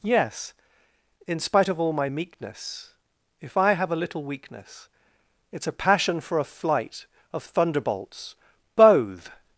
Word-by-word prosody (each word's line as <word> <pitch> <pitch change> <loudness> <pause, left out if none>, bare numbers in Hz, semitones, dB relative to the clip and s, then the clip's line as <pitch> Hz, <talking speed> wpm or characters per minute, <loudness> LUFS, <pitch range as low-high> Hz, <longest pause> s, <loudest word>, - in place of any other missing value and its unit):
Yes, 230 +3 0 0.7
in 165 - -4
spite 195 +4 +3
of 185 -3 -3
all 165 -1 0
my 140 -2 -2
meekness, 175 - -10 0.5
If - - -12
I 195 +2 +5
have 185 -2 -3
a 170 - -1
little 165 -2 -6
weakness, 140 -1 -13 0.6
It's - - -9
a - - -3
passion 185 -3 +2
for 160 - -3
a 145 - -1
flight - - -4 0.3
of - - -7
thunderbolts! 165 -4 -3 0.4
BOTH. 115 - +6
170 Hz, 140 wpm, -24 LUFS, 155-195 Hz, 0.7 s, BOTH